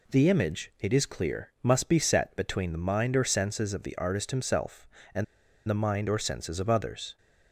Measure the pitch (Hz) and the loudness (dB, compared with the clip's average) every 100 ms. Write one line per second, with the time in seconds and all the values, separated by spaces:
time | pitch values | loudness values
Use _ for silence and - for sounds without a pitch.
0 | _ 135 156 190 85 - - _ 98 135 | _ 4 6 4 2 -2 -12 _ 0 2
1 | - - 85 55 - _ 123 127 - 165 | 0 -2 -2 -2 -10 _ 2 2 4 2
2 | - 90 - - 95 104 90 82 90 101 | 4 2 2 -4 -4 -2 -2 -2 -2 0
3 | 123 131 123 - 101 - 104 98 - - | 2 0 0 0 -2 -2 -4 -4 -8 -6
4 | 90 98 - 131 - 78 - - - - | -2 -2 -2 -4 0 -2 -2 -12 -20 -20
5 | - - 107 _ _ _ 107 104 107 101 | -8 -6 -6 _ _ _ -2 0 0 0
6 | 104 107 - 62 - 85 98 113 58 - | 0 -2 -2 -6 -6 -4 0 0 0 -10
7 | - - _ _ _ | -14 -16 _ _ _